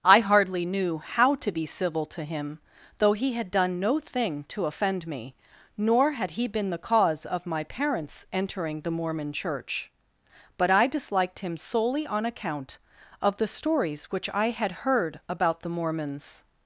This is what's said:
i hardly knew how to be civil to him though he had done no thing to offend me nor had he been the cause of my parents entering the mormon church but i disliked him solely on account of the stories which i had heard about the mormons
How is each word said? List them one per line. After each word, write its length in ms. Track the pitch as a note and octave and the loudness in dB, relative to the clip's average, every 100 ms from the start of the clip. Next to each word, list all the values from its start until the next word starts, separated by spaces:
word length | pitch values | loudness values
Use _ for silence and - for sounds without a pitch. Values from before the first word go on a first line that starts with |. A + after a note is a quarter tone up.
i 160 | F3 G#3+ | 10 8
hardly 440 | G3+ G#3 F#3+ F#3 | 8 6 6 0
knew 320 | F3 G3 F#3 D#3+ | 0 0 0 -2
how 380 | - - B3+ | -4 4 4
to 160 | C#4+ A3 | 4 -2
be 160 | E3 D#3 | -2 -6
civil 400 | - F3+ D#3 D3+ | -2 -2 -2 -4
to 160 | - | -8
him 360 | D3 D#3 D3 D3+ _ - - _ | -6 -6 -6 -10 _ -20 -20 _
though 160 | G#3 | 2
he 200 | G#3 C4+ | 4 0
had 180 | A#3 F#3+ | -2 0
done 280 | G3 F#3 F3+ | 2 2 0
no 200 | G3+ D4+ | 0 0
thing 460 | - B3+ A3 D3 | -2 -2 -2 -4
to 200 | D3 - | -8 -4
offend 400 | D#3+ - G3 F#3+ | -4 0 -2 -2
me 300 | E3 C#3 B2 _ _ - _ - | -4 -8 -10 _ _ -20 _ -2
nor 360 | G#3+ A#3 D4 | 2 4 2
had 180 | C4+ G#3+ | 0 -4
he 160 | G3+ A#3+ | -2 -2
been 240 | G#3+ G3 | -2 -2
the 80 | F3 | -4
cause 440 | - A3+ F#3 D#3 | 2 4 4 2
of 220 | - F3+ | -4 -6
my 180 | F3+ D#3+ | -2 -4
parents 640 | D#3 - D4 G#3 D3 - - | -6 -4 -2 -2 -4 -12 -6
entering 480 | F#3+ F#3+ - D#3+ D3+ | -4 -4 -4 -4 -4
the 100 | D#3+ | -2
mormon 400 | E3 D#3+ D#3+ D3 | -2 -2 -2 -4
church 600 | D3 F#3 C#3 - - - _ _ _ _ - - - | -4 -4 -4 -4 -8 -8 _ _ _ _ -20 -20 -2
but 140 | F3+ | 4
i 160 | F#3+ B3+ | 4 4
disliked 520 | D4 - G3 F#3 - | 0 0 0 0 -2
him 160 | F#3 | -6
solely 520 | E3 - A#3 A3+ C#4+ D#4 | -6 -2 0 0 -2 -2
on 180 | G#3 | -2
account 540 | A3+ A#3 F#3 D3 C3+ - _ _ - - | -4 -4 -6 -6 -8 -16 _ _ -20 0
of 160 | G3+ G3 | 0 2
the 100 | G#3+ | -4
stories 580 | - D4+ D#4+ F3 D3 | -2 0 2 0 -4
which 220 | - F#3 - | -6 -4 -2
i 180 | G3 A3 | -2 -2
had 320 | A3+ G#3 F3 | 0 -4 -2
heard 380 | C4 C4 E3 - - | 0 0 0 -6 -8
about 300 | F3 E3+ D#3+ | 0 0 0
the 100 | E3+ | -4
mormons 760 | E3+ E3 D#3+ D3 C#3+ - - _ _ | -2 -2 -2 -4 -8 -12 -16 _ _